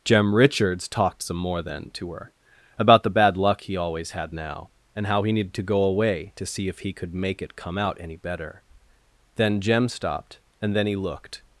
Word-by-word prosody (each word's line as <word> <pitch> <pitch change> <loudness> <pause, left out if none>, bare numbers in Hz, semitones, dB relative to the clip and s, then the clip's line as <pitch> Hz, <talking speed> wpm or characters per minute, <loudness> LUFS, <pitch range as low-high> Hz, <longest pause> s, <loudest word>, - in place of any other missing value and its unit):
Jem 105 -3 +5
Richards 105 -7 +4
talked - - 0
some 85 - -4
more 90 -1 -3
then - - -10
to - - -9
her, - - -14 0.5
about 115 -2 +9
the 110 - +1
bad 100 -2 +5
luck 100 +1 +2
he 95 - -6
always 85 -1 -4
had 80 +1 -7
now, 80 -3 -9 0.3
and 105 -1 -4
how 100 0 +2
he 110 - +1
needed 105 -4 -1
to 105 - -5
go 100 0 +2
away 100 +1 +1
to 95 - -9
see 95 +2 -4
if 95 - -6
he 100 - -6
could 90 -1 -11
make 95 0 -4
it - - -10
come 90 +2 -9
out 100 -3 -1
any 85 -2 -12
better. 85 0 -9 0.7
Then 105 -3 +2
Jem 115 +4 +3
stopped, - - -6 0.2
and 105 -1 -2
then 105 -1 +2
he 105 - 0
looked 95 -1 -8
100 Hz, 210 wpm, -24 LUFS, 90-105 Hz, 0.7 s, about